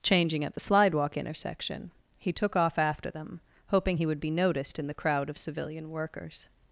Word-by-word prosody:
Changing 165 -5 +4
at 145 - -5
the - - -3
slidewalk 175 -8 +5
intersection, 155 - -4 0.3
he 180 - -2
took 205 +1 -1
off 165 -1 +3
after 155 -1 +1
them, 155 +2 -11 0.3
hoping 190 -3 +2
he 165 0 +1
would 155 -2 -1
be 155 - -3
noticed 160 -5 +1
in 145 -2 -4
the 150 - -5
crowd 145 -2 0
of 150 - -9
civilian 155 0 -5
workers. 155 - -6
155 Hz, 190 wpm, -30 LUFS, 150-175 Hz, 0.3 s, slidewalk